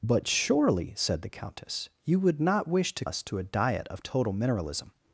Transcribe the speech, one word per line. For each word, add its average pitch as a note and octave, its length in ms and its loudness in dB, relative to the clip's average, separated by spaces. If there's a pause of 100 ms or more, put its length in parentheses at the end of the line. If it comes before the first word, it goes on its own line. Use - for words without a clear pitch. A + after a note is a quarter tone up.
"But A#2 240 4
surely," B3 680 2
said E2 260 0
the F#2 80 -10
Countess, - 600 -10 (160)
"you F3 140 4
would E3+ 220 2
not F#3 260 2
wish F3+ 280 0
to - 100 -6
us - 200 -6
to G#2 140 -4
a F#2 60 -2
diet G#2+ 440 0
of - 140 -10
total A#2+ 300 0
mineralism?" G2 600 -2 (220)